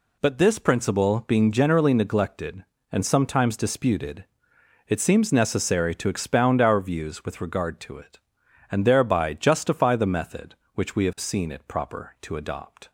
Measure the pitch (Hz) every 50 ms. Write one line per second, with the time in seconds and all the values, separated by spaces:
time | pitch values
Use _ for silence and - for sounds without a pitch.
0 | _ _ _ _ - 147 131 127 175 214 220 - _ - 127 117 - - 98 101
1 | 98 98 104 117 - - 117 110 110 110 104 123 139 151 165 165 151 143 127 117
2 | 104 95 - 107 98 - _ - 80 78 92 95 - _ _ _ _ _ - 98
3 | 98 - - 139 139 - - 135 123 117 107 - 113 104 - - - 127 104 73
4 | 69 73 76 92 - _ _ _ _ _ _ _ _ _ _ _ _ _ 107 104
5 | - - 185 220 220 220 143 123 113 - - 98 - - 98 87 85 85 85 -
6 | - 104 87 - - - - 123 120 127 127 123 120 113 107 101 92 95 87 80
7 | 78 78 73 - _ - - - 90 82 - 95 87 82 76 _ - - 67 69
8 | - _ - _ _ _ _ _ _ _ _ _ _ _ - 98 101 117 127 135
9 | 131 107 95 85 80 78 76 - - 147 156 - - - 151 - 139 123 123 113
10 | 110 95 90 85 80 - - 78 73 - _ _ _ _ _ - 92 - - 107
11 | 95 92 87 - - - - 101 87 80 69 67 _ - - 80 71 - - -
12 | - - _ _ - - 82 76 73 76 71 71 - _ _ _ - _